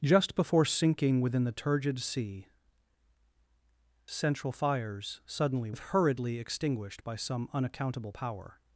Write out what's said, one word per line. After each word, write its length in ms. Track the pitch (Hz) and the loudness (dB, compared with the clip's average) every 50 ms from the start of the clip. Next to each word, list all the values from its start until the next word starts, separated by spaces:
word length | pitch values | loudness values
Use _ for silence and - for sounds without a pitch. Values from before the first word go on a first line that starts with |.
| - | 6
Just 300 | 139 175 196 185 - - | 6 6 6 6 4 0
before 320 | - 170 - - 165 151 | -2 0 4 4 4 4
sinking 560 | - - - 165 160 156 - 147 135 131 127 | 4 2 2 4 2 4 4 4 4 4 4
within 220 | 123 127 120 127 123 | 4 2 2 2 0
the 80 | 120 | 0
turgid 500 | 117 - - 147 147 143 135 143 135 127 | -2 -4 0 0 0 2 2 0 -2 -2
sea, 460 | - - - 135 113 101 98 95 95 _ _ _ _ _ _ _ _ _ _ _ _ _ _ _ _ _ _ _ _ _ _ _ _ _ _ _ _ _ _ _ _ | -6 -4 -4 -4 -4 -4 -8 -12 -14 _ _ _ _ _ _ _ _ _ _ _ _ _ _ _ _ _ _ _ _ _ _ _ _ _ _ _ _ _ _ _ _
central 460 | - - - - 151 143 - - 135 | -14 -6 0 0 0 0 0 -2 -6
fires 720 | 127 - 151 143 139 127 113 107 101 101 101 - - - _ | -4 0 0 0 0 0 -2 -4 -8 -8 -10 -10 -12 -14 _
suddenly 460 | - - - 156 143 131 127 117 110 | -14 -2 0 0 0 2 0 -2 -4
if 80 | 110 - | -6 -8
hurriedly 600 | - - - 190 175 147 131 120 123 120 117 120 | -8 0 2 4 4 4 2 2 -2 -4 -4 -6
extinguished 640 | 113 - - - - 151 131 110 104 98 - - | -6 -8 -6 -2 0 -2 0 -2 -4 -10 -12 -10
by 140 | _ 117 113 | _ -8 -8
some 320 | 107 - - 131 120 120 - - | -6 -6 -4 -4 -4 -4 -4 -2
unaccountable 580 | 139 131 120 - - 139 131 127 127 107 104 | -2 -2 -2 -2 -4 -4 -4 -4 -4 -8 -10
power. 500 | 101 - 127 123 110 92 90 85 - _ _ _ _ | -8 -6 -6 -6 -6 -8 -12 -16 -20 _ _ _ _